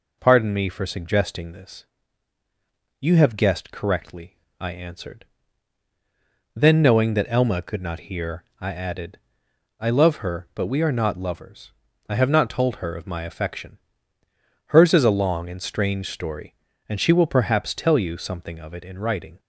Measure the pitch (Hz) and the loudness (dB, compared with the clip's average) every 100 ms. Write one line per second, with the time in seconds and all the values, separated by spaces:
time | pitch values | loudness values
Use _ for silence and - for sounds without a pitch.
0 | _ _ 131 127 107 101 98 - 98 98 | _ _ 4 6 4 -2 -4 -4 -8 -6
1 | 85 104 98 - 85 90 95 - _ _ | 0 0 0 -6 -12 -14 -18 -20 _ _
2 | _ _ _ _ _ _ _ _ _ _ | _ _ _ _ _ _ _ _ _ _
3 | 143 170 143 107 101 87 - - 104 90 | 2 6 4 4 0 0 -8 -6 -2 -2
4 | - 87 85 _ _ _ 92 87 87 87 | -4 -16 -16 _ _ _ -10 -8 -12 -12
5 | - 113 _ _ _ _ _ _ _ _ | -16 -18 _ _ _ _ _ _ _ _
6 | _ _ _ _ _ - 147 160 147 113 | _ _ _ _ _ 2 4 6 6 6
7 | 113 104 - 120 123 90 - 101 90 80 | 4 0 0 2 2 0 -4 -8 -6 -8
8 | - 90 82 82 _ _ 95 85 92 85 | -8 -6 -6 -8 _ _ -10 -6 -6 -6
9 | 85 - _ _ _ _ _ _ 117 123 | -10 -14 _ _ _ _ _ _ -2 4
10 | 160 151 95 85 - - 95 139 160 120 | 2 2 -6 -6 -10 -6 -4 -2 -2 0
11 | 107 92 92 87 - 101 - _ _ _ | -2 -2 -6 -6 -12 -20 -20 _ _ _
12 | - 110 131 156 117 - 127 - 85 85 | -6 0 2 2 0 -2 -2 -2 -8 -8
13 | 82 85 85 - 98 - - 101 _ _ | -8 -8 -8 -4 -6 -6 -16 -20 _ _
14 | _ _ _ _ _ _ _ 151 170 170 | _ _ _ _ _ _ _ 6 6 4
15 | 120 101 95 85 87 90 - - 98 98 | 4 2 0 -2 -6 -10 -8 -4 -2 -2
16 | 92 - 82 76 82 _ _ _ _ 104 | -8 -8 -8 -8 -12 _ _ _ _ -2
17 | - 170 160 131 117 110 - - - 147 | 2 2 4 2 2 -2 -2 -4 2 2
18 | 90 85 - 90 85 82 80 87 92 92 | 0 -6 -8 -8 -10 -12 -12 -12 -12 -8
19 | 110 101 80 82 | -4 -4 -8 -20